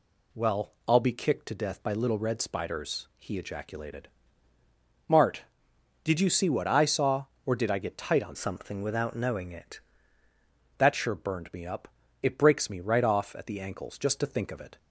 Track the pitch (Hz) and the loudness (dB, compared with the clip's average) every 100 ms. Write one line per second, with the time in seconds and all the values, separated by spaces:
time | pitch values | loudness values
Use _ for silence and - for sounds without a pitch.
0 | _ _ _ 113 113 101 - _ - 120 | _ _ _ -2 0 0 -4 _ 4 4
1 | 127 123 - - - 101 101 95 110 107 | 4 0 0 0 -2 -6 -4 -4 -4 -2
2 | 120 107 110 113 - 90 85 80 73 - | 0 0 -2 -2 -4 -4 -4 -6 -6 -10
3 | - _ - 95 85 76 - 78 76 71 | -10 _ -6 -6 -6 -10 -10 -10 -10 -12
4 | - _ _ _ _ _ _ _ _ _ | -16 _ _ _ _ _ _ _ _ _
5 | - 160 117 - - _ _ _ _ _ | 4 6 6 0 -18 _ _ _ _ _
6 | - 160 190 - 180 113 90 131 151 - | 0 2 2 2 2 2 2 2 4 2
7 | 139 135 139 _ - 120 110 98 92 - | 0 0 -6 _ -4 0 0 0 -4 -10
8 | - 156 104 - - 90 - 101 104 113 | 0 0 0 -6 -6 -6 -8 -6 -2 -2
9 | 117 120 123 104 90 85 - - _ _ | -4 -2 -2 -2 -6 -12 -16 -20 _ _
10 | _ _ _ _ _ _ _ _ 135 - | _ _ _ _ _ _ _ _ 2 4
11 | 120 98 98 92 82 90 85 98 - _ | -6 -4 -4 -6 -8 -10 -8 -10 -10 _
12 | _ _ 135 131 151 147 - 95 95 117 | _ _ -4 6 6 6 -4 -6 2 4
13 | 120 101 - - - 101 95 - 64 - | 4 2 0 -12 -8 -8 -8 -10 -12 -4
14 | 139 - 139 120 95 71 - - _ | -4 -2 -2 -2 -4 -8 -14 -20 _